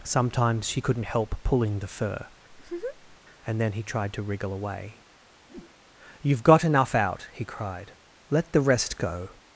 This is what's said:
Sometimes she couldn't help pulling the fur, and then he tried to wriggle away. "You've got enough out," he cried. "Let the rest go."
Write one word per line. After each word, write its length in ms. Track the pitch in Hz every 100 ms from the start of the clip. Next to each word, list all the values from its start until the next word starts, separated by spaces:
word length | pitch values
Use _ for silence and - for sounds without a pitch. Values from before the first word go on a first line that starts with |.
Sometimes 640 | - 139 123 - 117 113 -
she 160 | -
couldn't 260 | - 120
help 380 | 110 120 107 -
pulling 360 | - 127 110 101
the 80 | 98
fur, 420 | - 107 101 - - - - - 349 466 - - - - - -
and 160 | 110
then 120 | 113
he 100 | 101
tried 280 | 104 117 101
to 100 | 104
wriggle 280 | 104 101 98
away. 520 | 98 101 98 98 - - - - - - - - - - - - -
"You've 220 | 139 131
got 200 | 113 160
enough 320 | 165 143 127
out," 320 | 117 98 92 -
he 100 | -
cried. 540 | 107 - 101 90 95 - - - -
"Let 240 | 147 165
the 80 | 156
rest 360 | 139 123 - -
go." 360 | 90 87 92 - -